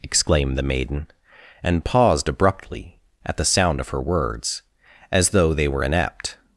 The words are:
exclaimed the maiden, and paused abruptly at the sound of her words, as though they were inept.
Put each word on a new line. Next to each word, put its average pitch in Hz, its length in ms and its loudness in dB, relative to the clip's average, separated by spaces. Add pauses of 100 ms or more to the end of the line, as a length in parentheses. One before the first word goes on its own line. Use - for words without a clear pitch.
exclaimed 69 540 0
the 67 60 -2
maiden, 67 440 -4 (540)
and 87 240 -2
paused 104 420 4
abruptly 95 720 -2 (280)
at - 120 -6
the 80 80 -4
sound 82 340 2
of 64 100 -8
her 67 120 -4
words, 64 640 -4 (500)
as 92 180 2
though 82 240 4
they 73 140 2
were 69 160 -2
inept. 73 560 -2 (200)